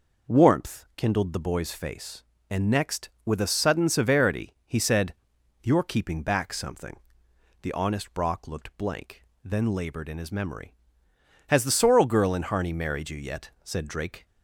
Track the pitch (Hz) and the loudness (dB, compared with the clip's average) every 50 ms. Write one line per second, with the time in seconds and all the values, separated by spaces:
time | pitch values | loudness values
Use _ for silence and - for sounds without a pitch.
0 | _ _ _ _ _ - 113 135 170 147 95 67 - - - - - _ _ - | _ _ _ _ _ 2 6 8 8 8 8 6 0 -10 -16 -16 -20 _ _ -2
1 | - 113 104 107 101 90 82 90 78 87 87 87 85 - - - - 73 - - | 0 2 2 2 0 0 -2 -4 -2 -2 -2 -2 -2 -4 -8 -8 -8 -8 -8 -10
2 | - - - - _ _ _ _ _ _ 98 95 98 101 120 139 151 - - - | -14 -16 -16 -18 _ _ _ _ _ _ -2 0 2 2 2 2 0 -2 -6 -10
3 | - - _ _ _ 113 110 95 104 98 - - - 156 151 160 170 165 - 156 | -10 -16 _ _ _ -2 0 0 0 -2 -2 0 2 2 2 4 2 2 2 2
4 | 120 110 139 147 131 101 82 60 55 - _ _ _ _ - 113 - - 120 104 | 2 4 4 4 4 2 0 -2 -10 -12 _ _ _ _ -2 -2 0 2 2 2
5 | 98 85 - _ _ _ _ _ _ _ _ _ - 117 139 170 175 - - 117 | 2 -2 -6 _ _ _ _ _ _ _ _ _ -2 0 0 0 0 0 -2 -2
6 | 92 - 82 80 73 - 101 95 85 - - - - 69 60 - - - - - | -2 -2 -6 -6 -2 -2 -2 -2 -4 -6 -10 -10 -10 -10 -12 -14 -16 -16 -16 -18
7 | _ _ _ _ _ _ _ _ _ _ _ _ - 92 - - 92 101 104 98 | _ _ _ _ _ _ _ _ _ _ _ _ -10 -8 -4 -2 -2 -2 -2 -4
8 | - - _ 90 87 85 85 - - - 76 76 _ - _ - 101 101 76 50 | -6 -8 _ -2 -2 -2 -2 -4 -8 -12 -12 -12 _ -16 _ -6 -6 -6 -6 -6
9 | - - - _ _ _ _ _ _ 95 101 107 113 113 101 92 87 80 73 80 | -12 -16 -20 _ _ _ _ _ _ -6 -4 -2 -2 -2 -2 -2 -4 -6 -8 -10
10 | 78 78 78 82 82 80 101 101 101 85 62 52 50 - _ _ _ _ _ _ | -10 -10 -10 -10 -10 -8 -6 -6 -6 -6 -8 -12 -14 -18 _ _ _ _ _ _
11 | _ _ _ _ _ _ _ _ _ _ 151 139 113 135 - - 233 233 254 247 | _ _ _ _ _ _ _ _ _ _ 0 2 2 0 0 4 4 6 8 6
12 | 170 120 113 110 101 92 92 90 85 - 107 95 90 87 82 82 82 78 73 71 | 6 6 4 4 4 4 2 0 -2 -2 -2 -2 0 -2 -2 -4 -2 -4 -4 -4
13 | 78 - 78 73 69 65 69 - - - _ _ _ - - 92 78 76 - 78 | -6 -8 -10 -10 -8 -8 -8 -10 -10 -16 _ _ _ -6 -6 -6 -6 -6 -6 -6
14 | 78 87 - - _ _ _ _ | -6 -6 -10 -16 _ _ _ _